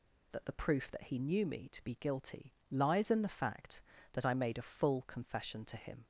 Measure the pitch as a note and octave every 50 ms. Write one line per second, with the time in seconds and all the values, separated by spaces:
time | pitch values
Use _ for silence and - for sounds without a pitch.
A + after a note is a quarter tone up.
0 | _ _ _ _ _ _ - - - - - - - - D3+ C3+ - - - -
1 | - - C#3+ B2 C3 C#3+ F3 G#3 G#3 D#3+ B2 A#2 B2+ C3+ - - - - A#2+ _
2 | - D3 C3+ C3 - - - - - - _ _ _ _ C#3 C3+ C#3 C#3+ E3+ G3
3 | G#3+ - A3+ A3 G#3 G3 - - - A2 - - - - - - - - - -
4 | - - - B2+ B2 C3 B2+ C3 B2+ A#2 A2+ B2 A2+ - - - - D3 C3 B2+
5 | - - - B2 A#2 - - A2 - - - A2 A2+ - - - - - - A#2
6 | A#2